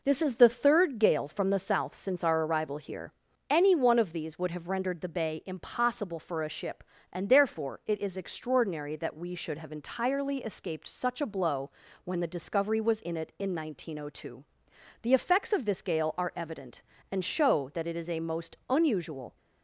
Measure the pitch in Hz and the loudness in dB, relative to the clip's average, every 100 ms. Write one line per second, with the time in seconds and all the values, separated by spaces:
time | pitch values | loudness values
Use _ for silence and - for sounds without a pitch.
0 | - 285 302 - 233 - 277 311 359 233 | 2 2 2 6 6 8 6 6 4 4
1 | 202 147 139 - 190 196 - 180 139 - | 4 4 -2 -2 0 0 0 -2 -2 -6
2 | - 180 165 160 156 160 156 147 - 92 | -4 0 2 2 2 0 -2 -6 -8 -10
3 | 82 _ _ _ _ 311 392 339 247 233 | -10 _ _ _ _ 4 6 6 6 4
4 | 190 165 156 156 180 170 170 190 185 170 | 2 -2 -6 -4 -4 -2 -4 -2 -2 -4
5 | 180 170 160 156 - 185 - - 240 - | -4 -2 -2 -4 -8 -10 -8 0 0 0
6 | 196 165 - 165 151 - 165 - - _ | -4 -6 -6 -4 -4 -4 -8 -8 -18 _
7 | _ 185 196 269 285 - 139 113 - 208 | _ -6 4 6 6 -2 -8 -6 -4 -2
8 | 202 180 - - 240 254 220 160 147 151 | -2 -4 -8 -8 2 2 2 -2 -6 -4
9 | 160 156 175 180 - 151 151 151 - - | -4 -4 -8 -6 -6 -6 -6 -10 -10 -2
10 | 247 277 277 277 - - 180 160 - - | 0 0 -2 -4 -4 -6 -6 -8 -8 -4
11 | 254 247 269 190 175 139 135 _ - - | -4 -2 -4 0 0 0 -6 _ -20 -14
12 | - 175 170 170 - 196 202 220 220 220 | -4 -2 -2 -4 0 0 0 0 0 0
13 | 175 165 160 _ 196 170 156 151 - 151 | -2 -4 -6 _ -4 -4 -6 -10 -8 -8
14 | 147 - 131 120 - _ _ _ - - | -8 -10 -12 -12 -18 _ _ _ -20 -8
15 | 233 254 - 370 - 381 208 190 - 160 | 2 2 4 0 2 0 0 -2 0 0
16 | 156 - 180 - 160 156 127 - _ _ | 0 -2 -4 -4 -8 -10 -12 -16 _ _
17 | _ 196 175 - 285 160 139 165 165 165 | _ -4 -2 2 4 4 0 -4 -4 -4
18 | 165 165 165 165 170 - - 285 330 196 | -4 -4 -2 -4 -6 -16 -2 2 4 2
19 | 170 135 110 _ _ _ | -2 -8 -10 _ _ _